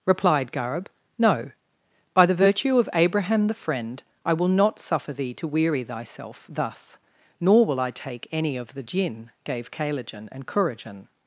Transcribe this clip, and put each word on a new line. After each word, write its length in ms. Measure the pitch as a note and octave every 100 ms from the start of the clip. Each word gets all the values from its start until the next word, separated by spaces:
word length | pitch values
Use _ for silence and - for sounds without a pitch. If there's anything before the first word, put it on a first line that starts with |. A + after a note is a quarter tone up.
Replied 460 | - F#3 F#3+ D3+ B2
Gharib, 360 | C#3+ B2 D3 G3 _ _ -
"No, 320 | A3+ B2 C3 _ _ _ _ _ _
by 100 | -
the 80 | F3+
virtue 460 | F3+ G3 G3+ C4+ B3+
of 100 | G3+
Abraham 540 | E3 F3 G3+ F#3 A3 G#3
the 60 |
Friend, 480 | A3 - C3 A2+ B2+ _ _
I 80 | -
will 140 | E3 F3+
not 320 | F#3+ G#3 -
suffer 340 | - D#3 -
thee 200 | C3 B2+
to 120 | - D#3
weary 360 | D3+ D#3+ D3
thyself 640 | A#2+ A2+ A2+ - A2 - -
thus, 480 | D3+ A#2+ - - - _ _ _ _
nor 260 | E3+ A3
will 140 | G3 C3
I 120 | B2+
take 360 | A#2+ C#3 B2 -
any 260 | D#3+ D#3+ B2+
of 160 | A#2+
the 100 | C#3
Jinn 480 | A#2+ F3+ F3+ A2+ A#2 _
gave 260 | - B2 A#2
Kaylajan 560 | - D3+ D3 A#2 G#2+ G#2+
and 160 | C3+ C3+
Kurajan." 600 | G3+ F3 A2+ A2+ G2+ - _